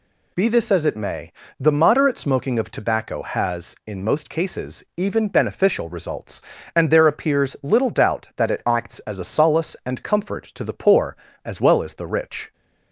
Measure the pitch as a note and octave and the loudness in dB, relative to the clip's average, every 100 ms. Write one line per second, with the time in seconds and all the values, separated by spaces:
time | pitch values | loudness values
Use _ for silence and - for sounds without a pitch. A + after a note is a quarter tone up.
0 | _ _ _ - G#3+ A#3 A3 F#3+ D3+ A2 | _ _ _ -2 2 2 2 2 2 0
1 | G2+ E2 D#2 - - _ C#3 D3 E3+ A#3+ | -4 -4 -10 -18 -20 _ 2 4 4 4
2 | C#4 - C#3+ C3 C3+ A#2 G#2+ - G#2+ A2 | 2 0 0 0 0 -2 -2 -6 -2 -2
3 | - D2+ - A#2 F#2+ F2+ E2+ - - G2 | -2 -8 -4 -4 -2 -4 -10 -16 -10 -6
4 | G2+ D3 - - F#3 F#2+ D2 - - - | -2 -2 -2 -6 -4 -6 -8 -12 -14 -4
5 | F#3+ G#3+ G#3+ E3 A#2 - F#3+ - E2 E2+ | -2 0 2 2 0 2 0 0 -6 -6
6 | E2+ D2+ - - - - - E3+ D#3+ D#3+ | -6 -8 -10 -18 -18 -20 -4 0 4 6
7 | D#3 C#3+ D#3 C#3+ C3+ - C#3 A3+ C4 C#3+ | 4 2 0 0 0 -4 0 2 2 2
8 | A2 D2 - - A2 G#2 - A#2 - - | 2 2 -8 -4 -2 0 0 -2 -4 -12
9 | - F#2+ F2 - D#3+ D#3 D#3+ - - B2+ | -10 -8 -4 2 2 2 -2 -8 -8 -8
10 | - G#3 G#3 D#2 - - G#2+ - - E3 | -2 -2 -2 -10 -10 -8 -8 0 4 4
11 | D2 - - _ - F#2+ B2+ C#3+ D#2+ - | 2 -10 -20 _ -10 0 2 4 0 -8
12 | E2+ G2+ - - - _ _ _ _ | -4 -4 -4 -10 -12 _ _ _ _